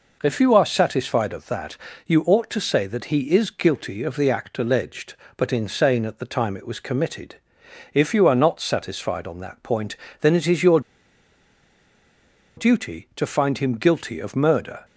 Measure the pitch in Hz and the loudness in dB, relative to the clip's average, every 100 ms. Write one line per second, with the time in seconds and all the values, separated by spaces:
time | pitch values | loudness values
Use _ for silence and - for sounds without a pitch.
0 | _ _ 147 - 262 214 107 - 170 135 | _ _ -4 2 6 6 4 2 2 0
1 | - 120 104 87 - 104 76 - - - | 0 -2 -2 -6 -8 -8 -8 -14 -18 -20
2 | - 160 165 214 220 214 - 131 98 117 | 0 0 4 2 2 -6 -2 -2 -2 -6
3 | - 151 131 185 220 - 170 143 - 101 | -2 -4 2 2 0 0 0 0 -6 -6
4 | 147 135 139 107 - - 117 123 - - | -6 0 0 0 -6 -6 0 0 -2 -12
5 | - - - - 123 120 104 - 143 123 | -18 -20 -20 -4 -2 -2 -4 0 2 2
6 | 110 - 113 - 113 98 - 117 - 127 | -2 -8 -8 -4 -4 -4 -10 -12 -6 -4
7 | 160 - - - _ _ - - - 139 | -4 -6 -16 -20 _ _ -20 -20 -4 0
8 | 151 220 175 127 156 - - 104 90 - | 0 4 4 6 2 0 -4 -4 -4 -8
9 | - 87 87 87 92 - - 113 107 - | -6 -6 -8 -12 -14 -16 -4 -4 -4 -12
10 | - - 151 170 156 165 175 165 - _ | -20 -2 2 2 0 2 4 4 0 _
11 | _ _ _ _ _ _ _ _ _ _ | _ _ _ _ _ _ _ _ _ _
12 | _ _ _ _ _ - 226 247 - 82 | _ _ _ _ _ -2 2 2 0 -12
13 | - - 143 - 143 135 135 113 170 156 | -14 -6 -2 0 0 0 -2 2 2 2
14 | - 80 101 127 151 139 - - - | -4 -8 -4 0 2 2 -2 -16 -18